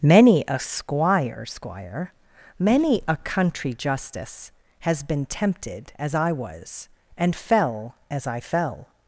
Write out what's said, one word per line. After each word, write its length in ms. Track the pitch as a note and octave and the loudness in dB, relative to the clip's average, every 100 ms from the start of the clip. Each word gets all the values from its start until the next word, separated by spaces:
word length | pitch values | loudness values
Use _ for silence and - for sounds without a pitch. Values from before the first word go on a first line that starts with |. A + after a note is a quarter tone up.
Many 420 | D3 F3+ B3 E3+ - | 8 10 10 6 2
a'' 120 | C3+ | -6
Squire," 840 | - - - C#3+ E3 F#3+ B2+ - | -6 -12 -6 0 2 2 0 -8
squire 680 | A2+ - A2+ F#2 F2+ A#2 F3+ _ _ _ - - | -14 -12 -12 -12 -10 -8 -10 _ _ _ -20 -2
many 400 | F#3+ C4 D#4+ A3 - | 2 4 4 0 0
a 100 | D#3 | -4
Country 560 | - - F3+ - C#3 | -2 0 0 0 -8
Justice 800 | A#2 C#3+ C3+ - - - - - _ _ _ | -4 -4 -4 -6 -12 -12 -16 -20 _ _ _
has 220 | E3+ D#3 | -4 -4
been 220 | C#3+ D3 | -2 -4
tempted 680 | C3+ - G#3 F3+ - F#2 - - | -4 -2 -2 -2 -8 -14 -16 -8
as 160 | D3 | -4
I 200 | D#3 E3 | 0 -2
was, 560 | D3+ G#2 E2 - - - _ _ - | -2 -8 -12 -16 -18 -20 _ _ -2
and 180 | F3 | -2
fell 600 | - - A3+ D3 A2 A2+ _ _ | -2 2 2 2 -4 -12 _ _
as 160 | C#3+ C3 | -6 -4
I 140 | A#2+ | -8
fell. 480 | - E3+ D#3+ E2 - _ | -4 -2 -2 -6 -18 _